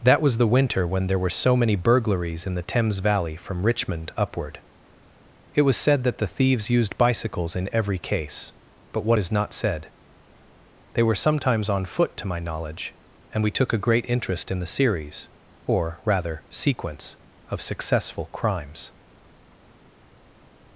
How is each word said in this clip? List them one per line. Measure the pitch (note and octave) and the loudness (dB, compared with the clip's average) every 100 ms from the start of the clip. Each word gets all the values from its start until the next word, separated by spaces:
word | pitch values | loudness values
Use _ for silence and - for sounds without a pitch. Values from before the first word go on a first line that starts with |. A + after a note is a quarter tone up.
That | A#2 D3 | 4 4
was | D3+ A#2 | 4 2
the | A#2 | 4
winter | B2+ C3+ - F2 | 4 2 0 0
when | F#2+ | 0
there | F#2+ F#2+ | 0 0
were | F#2 | 0
so | - B2+ | 0 2
many | B2+ A#2 | 4 2
burglaries | G2 G2 B2 A#2 F#2 E2+ E2+ G2 | 2 4 2 2 0 -2 -4 -4
in | |
the | F2+ | -4
Thames | - B2 A2+ F#2+ | -2 0 0 0
Valley | G2+ G#2 E2+ | 0 0 -2
from | D#2 - F2+ | -6 -6 0
Richmond | G2+ - - E2+ D#2+ - | 0 0 -2 -4 -6 -4
upward. | G#2 - D2 - - - - - - _ - _ - | -4 -4 -8 -10 -20 -20 -20 -20 -20 _ -20 _ -4
It | - | 0
was | C#3 B2+ | 2 4
said | - C#3+ | 4 2
that | B2 - | 0 0
the | |
thieves | G#2 - C3 B2+ G#2+ | -4 0 2 2 2
used | A#2+ A2 - | 2 2 2
bicycles | B2 A#2+ A2 - E2+ | 2 2 -2 -4 -2
in | F#2 F2+ | -2 -2
every | A2+ G2+ F#2 | -2 -2 -4
case, | - F#2+ D2 - - - - - - | -2 -4 -4 -8 -8 -12 -20 -20 -8
but | A2 | -4
what | G#2 A2+ | 2 2
is | F#2 | 2
not | G#2+ G#2 | 0 0
said? | - G#2+ D#2+ - _ - - _ - - - - - - | 0 0 -4 -10 _ -20 -20 _ -20 -20 -20 -20 -20 -6
They | - | 0
were | A2+ | 2
sometimes | G#2 D#3 D3+ C3+ A2 G#2 | 4 2 2 2 0 0
on | G2 | 0
foot | F#2+ - E3+ - | -2 0 -2 -2
to | G2 | -6
my | E2+ | -4
knowledge, | E2+ D#2+ D#2+ D#2 - - - - - | -4 -6 -6 -8 -12 -14 -20 -20 -8
and | G#2+ | 0
we | G#2+ | 0
took | - B2+ | 0 0
a | A2 | 0
great | A2 A#2 - | 2 0 2
interest | A#2+ - F2+ - | -2 0 -2 -2
in | F#2 | -2
the | F2+ | 0
series, | - C3+ F2 D2+ - - - - - - | 2 2 0 -4 -10 -12 -18 -20 -10 -2
or | G#2 E2 E2 | 0 0 -4
rather | - F#2+ E2+ D#2+ - | 0 0 0 -8 -4
sequence | - - B2+ E2+ D2+ - - - - - | 0 0 0 -6 -6 -6 -8 -20 -20 -10
of | G2 | -2
successful | - G2+ - A#2 - - D#2 | -2 0 0 2 0 -4 -8
crimes. | - A2 F#2 D2 D2+ - - _ - - - - - - - - _ - - - - - _ - | -2 -2 -2 -6 -6 -6 -8 _ -20 -20 -20 -20 -20 -20 -20 -20 _ -20 -20 -20 -20 -20 _ -20